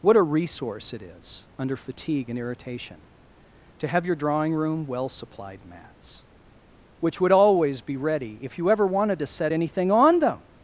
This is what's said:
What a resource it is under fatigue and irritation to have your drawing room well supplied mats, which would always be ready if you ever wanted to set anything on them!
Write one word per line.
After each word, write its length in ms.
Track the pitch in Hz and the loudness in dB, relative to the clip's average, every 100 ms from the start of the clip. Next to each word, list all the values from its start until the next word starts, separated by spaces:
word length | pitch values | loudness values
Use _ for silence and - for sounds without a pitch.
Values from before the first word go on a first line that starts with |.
What 160 | 180 220 | 6 6
a 60 | |
resource 680 | 160 156 170 - 123 104 - | 4 0 -2 -6 -8 -8 -10
it 100 | 110 | -12
is 420 | 92 85 - - - - | -14 -18 -16 -18 -18 -8
under 200 | 131 131 | -6 -6
fatigue 520 | - - - 147 117 | -8 -10 -4 -4 -4
and 80 | 120 | -8
irritation 680 | 120 123 - 123 - 87 - _ - - - - - _ | -8 -10 -10 -12 -12 -18 -20 _ -20 -20 -20 -20 -20 _
to 100 | 147 | -2
have 180 | 175 | -2
your 100 | 175 | 0
drawing 380 | 160 147 151 156 | -2 0 0 0
room 320 | 160 156 160 | 0 -2 -4
well 240 | 147 123 131 | -4 -4 -6
supplied 540 | - 113 - 98 95 | -8 -14 -14 -14 -16
mats, 640 | 87 87 - - - - _ - - - _ - - - | -18 -20 -20 -20 -20 -20 _ -20 -20 -20 _ -20 -20 -4
which 220 | 165 - | -4 0
would 100 | 180 | 4
always 500 | 190 208 190 147 135 | 8 8 6 2 -2
be 160 | - 135 | -6 -4
ready 420 | 147 156 117 107 | -2 -2 -4 -10
if 160 | 131 - | -12 -2
you 120 | 170 | 0
ever 140 | 214 | 2
wanted 340 | 196 190 208 175 | 2 2 0 -2
to 80 | 147 | -4
set 260 | - 156 | -2 -2
anything 400 | 160 165 - 185 | 0 -2 0 2
on 260 | 214 294 349 | 6 6 4
them! 200 | 277 113 - _ | 2 -2 -14 _